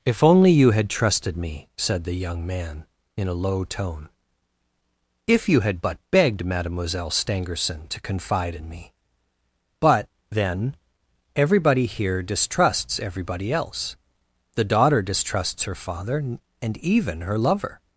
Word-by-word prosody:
"If 125 +1 0
only 180 +4 +9
you 135 -7 +7
had 110 -1 +1
trusted 100 -5 +1
me!" 80 -5 -9
said 85 -3 -1
the 90 - -4
young 85 -2 -6
man, 85 -4 -8 0.3
in 100 -3 -4
a 90 -1 -4
low 95 +1 -2
tone. 85 -4 -7 1.2
"If 230 0 +4
you 155 -9 +6
had 105 -6 -2
but 85 -2 -4
begged 145 - +4
Mademoiselle 90 -1 -4
Stangerson 90 -5 -1
to - - -6
confide 90 -2 -4
in 80 -1 -13
me! 85 +1 -16 0.9
But, - - +4 0.2
then, 105 +5 -2 0.6
everybody 145 - +4
here 95 -4 -3
distrusts 90 -9 +2
everybody 95 -1 -6
else, - - -3 0.6
the - - +1
daughter - - +4
distrusts 95 0 +1
her - - -6
father, 120 - -6 0.2
and 110 -3 -5
even 175 - 0
her 105 +5 -3
lover. 190 - -1
95 Hz, 135 wpm, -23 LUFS, 85-120 Hz, 1.2 s, only